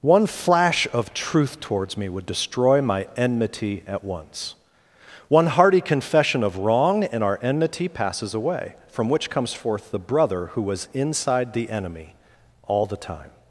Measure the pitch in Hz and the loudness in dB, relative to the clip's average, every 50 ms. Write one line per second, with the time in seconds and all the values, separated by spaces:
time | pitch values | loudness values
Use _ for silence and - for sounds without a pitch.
0 | - 143 175 202 220 185 - - - 180 175 170 175 175 165 - - - - 120 | 6 6 6 6 6 2 -2 -2 2 4 4 4 4 4 2 0 -2 0 -2 -2
1 | 110 - - - - - - 160 147 131 - - - - 107 98 95 95 - 104 | -2 -2 -8 -8 -8 0 0 0 0 0 -4 -12 -6 -4 -2 -2 -2 -4 -6 -8
2 | 101 95 90 95 90 - 90 - - - - 123 123 127 139 143 139 117 98 98 | -6 -6 -6 -8 -8 -6 -6 -6 -6 -6 -2 2 4 4 4 4 4 0 0 -2
3 | 98 - - - 123 123 123 117 113 104 - - 110 104 101 92 - - 98 98 | -2 -4 -2 -2 0 0 2 0 -2 -2 -2 -4 -4 -4 -4 -6 -8 -8 -8 -6
4 | - 98 92 82 78 - - - - - - _ _ _ _ _ _ _ _ _ | -6 -6 -8 -8 -10 -14 -14 -12 -12 -12 -14 _ _ _ _ _ _ _ _ _
5 | - - - - - _ 143 156 165 165 135 175 180 196 185 185 180 - 156 135 | -20 -20 -20 -20 0 _ 6 6 6 6 6 6 6 8 6 4 2 2 0 0
6 | - - - 156 143 - - 135 110 101 92 95 98 110 113 123 143 175 196 214 | 0 4 4 4 4 4 0 0 0 0 -2 -2 0 2 2 4 4 2 2 0
7 | 202 - - 117 107 98 101 - - 123 139 156 160 160 - - 175 175 - - | -2 -2 -2 0 0 0 0 0 -2 -2 0 0 0 -2 -2 -4 -6 -6 -4 -2
8 | 110 95 - - 117 101 110 110 113 160 180 143 - - - - _ _ - - | -4 -2 -2 -6 -8 -6 -6 -4 -4 -4 -4 -4 -8 -10 -14 -18 _ _ -4 -2
9 | 113 113 143 156 - - - 147 123 110 - - - 120 107 101 - - - 98 | 0 0 0 0 -2 -2 -4 -4 -4 -4 -8 -6 -4 -4 -4 -4 -6 -8 -8 -8
10 | 90 - 127 151 160 117 98 90 87 85 - 120 104 98 98 92 - - - 131 | -4 -2 2 2 2 2 0 -4 -6 -6 -4 -4 -2 -2 -4 -6 -8 -8 -6 -4
11 | 139 151 151 - - 139 127 127 127 120 107 120 117 113 110 107 95 87 85 80 | -4 -2 -4 -4 -2 0 0 0 -2 -2 -4 -6 -6 -4 -6 -6 -6 -8 -10 -12
12 | 80 78 _ _ _ _ _ _ _ _ _ _ _ - 101 104 107 98 104 - | -16 -18 _ _ _ _ _ _ _ _ _ _ _ -2 0 0 0 -2 -4 -10
13 | - - 85 76 69 - _ _ _ _ | -10 -12 -12 -12 -14 -20 _ _ _ _